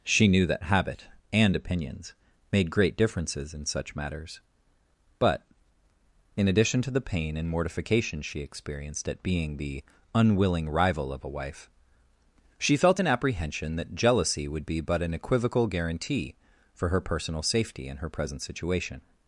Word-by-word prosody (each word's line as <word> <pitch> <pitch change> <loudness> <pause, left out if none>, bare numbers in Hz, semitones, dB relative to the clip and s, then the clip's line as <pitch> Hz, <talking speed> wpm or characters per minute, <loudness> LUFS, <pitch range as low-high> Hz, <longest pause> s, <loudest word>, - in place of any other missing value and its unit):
She 110 - +7
knew 95 -1 +6
that - - -1
habit - - +1 0.3
and 105 -3 +6
opinions 85 -6 -5 0.4
made 95 -5 +3
great 105 - +3
differences 80 -10 -1
in 75 -1 -11
such - - -3
matters; 75 +2 -8 0.8
but, - - +2 0.9
in 100 -1 +3
addition 110 +6 +4
to 130 - -5
the 135 -1 0
pain 80 -5 -3
and 80 +1 -4
mortification 85 +2 -1
she 75 - -6
experienced 75 +1 -8
at - - -5
being 80 -5 -2
the 70 -1 -7 0.3
unwilling 100 -7 +4
rival 80 -4 +1
of 65 - -11
a - - -8
wife, 70 0 -9 0.9
she 145 - +4
felt 180 +5 +6
an 195 -4 +2
apprehension 85 - 0
that 85 - -6
jealousy 115 -11 +3
would 75 0 -6
be 80 0 -3
but 85 +2 -1
an 85 -1 -2
equivocal 120 +6 +1
guarantee 85 -4 -3 0.4
for - - -2
her 95 +1 +1
personal 80 -2 -4
safety 110 - 0
in 70 - -10
her - - -7
present 70 -3 -6
situation. 90 +1 -4
85 Hz, 155 wpm, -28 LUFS, 75-105 Hz, 0.9 s, She